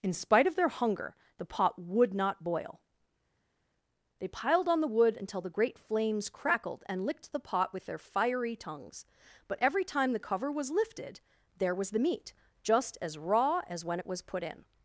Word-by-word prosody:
In 190 -2 0
spite 215 - +6
of 370 - 0
their 350 -3 +4
hunger, 230 -8 -2 0.2
the - - -8
pot - - +1
would 195 +5 +3
not 195 -3 -1
boil. 170 -1 -4 1.4
They 185 - -5
piled 335 - +2
on 335 -1 +4
the 310 - +1
wood 230 +1 +5
until 195 -1 -7
the 185 - -7
great 215 +8 0
flames 220 -1 -1
crackled - - -1
and 190 0 -3
licked 305 - -6
the 290 - -2
pot 185 -5 -1
with 185 - -8
their - - -7
fiery 235 +2 -1
tongues, - - -12 0.4
but - - -5
every 390 -1 +4
time 275 -8 +1
the 220 - -1
cover 210 +9 -3
was 290 -1 -3
lifted 440 +6 -2 0.4
there 180 -2 +1
was 195 +1 -3
the 220 - 0
meat 330 +9 -1 0.3
just 230 +4 +2
as 155 -3 -6
raw 235 - +3
as 170 -1 -7
when 170 +1 -2
it 180 - -7
was 180 -1 -5
put 185 -2 -6
in. 160 - -10
220 Hz, 195 wpm, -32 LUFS, 185-270 Hz, 1.4 s, spite